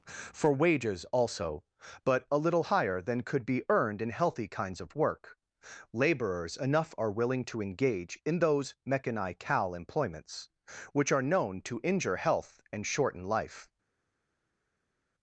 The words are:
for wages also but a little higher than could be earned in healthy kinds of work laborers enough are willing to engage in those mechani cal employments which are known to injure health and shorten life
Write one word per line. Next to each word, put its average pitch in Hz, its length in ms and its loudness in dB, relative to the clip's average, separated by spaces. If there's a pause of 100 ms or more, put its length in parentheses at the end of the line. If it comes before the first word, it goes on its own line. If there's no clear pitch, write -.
for - 440 0
wages 131 600 2
also 110 520 0 (420)
but 131 260 4
a 147 80 4
little 165 240 2
higher 104 400 2
than 120 180 -2
could 120 240 -2
be 127 240 0
earned 117 320 2
in 113 80 -2
healthy 120 380 -2
kinds 95 340 -6
of - 160 -10
work 135 400 0 (560)
laborers 110 640 0
enough 151 400 0
are 110 160 0
willing 123 320 0
to 117 160 -6
engage 98 640 -2
in 165 140 0
those 147 380 2 (120)
mechani 113 500 -2
cal 104 360 0
employments 87 720 -6 (460)
which 143 180 4
are 135 180 2
known 117 380 0
to 117 140 -6
injure 151 360 0
health - 440 -2 (100)
and 104 140 -6
shorten 107 380 -2
life 101 480 -4 (1500)